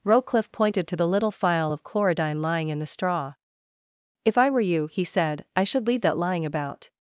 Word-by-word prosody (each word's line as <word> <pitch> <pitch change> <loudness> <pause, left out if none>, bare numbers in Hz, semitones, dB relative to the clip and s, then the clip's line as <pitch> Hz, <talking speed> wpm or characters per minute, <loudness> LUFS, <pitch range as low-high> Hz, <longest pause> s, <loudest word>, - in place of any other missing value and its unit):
Rowcliffe 225 0 +3
pointed 210 -6 0
to 175 - 0
the 170 0 +1
little 200 +4 +1
phial 170 -6 +1
of 150 - -6
chlorodyne 165 -8 0
lying 160 0 -1
in 150 -1 -4
the 155 - -5
straw. 160 -3 -2 0.9
"If 220 0 +3
I 250 +2 +7
were 260 -3 +2
you," 170 -7 0
he 180 +4 -3
said, 160 -3 -1
"I 185 - +5
should 225 +4 +1
leave 240 0 +1
that 155 -6 +2
lying 175 -1 -1
about." 145 -2 -6
175 Hz, 200 wpm, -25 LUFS, 155-210 Hz, 0.9 s, I